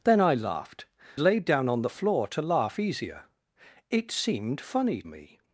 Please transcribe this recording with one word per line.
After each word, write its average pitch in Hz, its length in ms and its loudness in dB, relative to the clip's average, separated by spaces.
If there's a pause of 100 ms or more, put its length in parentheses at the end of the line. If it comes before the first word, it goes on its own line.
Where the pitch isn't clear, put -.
Then 226 160 6
I 180 140 6
laughed, 101 520 -4 (340)
laid 185 260 2
down 135 240 2
on 120 120 0
the 117 140 -4
floor 185 340 0
to - 120 -4
laugh 151 380 -2
easier. 107 440 -6 (680)
It 226 220 -2
seemed 117 500 -2
funny 233 440 -2
me. 78 340 -18 (140)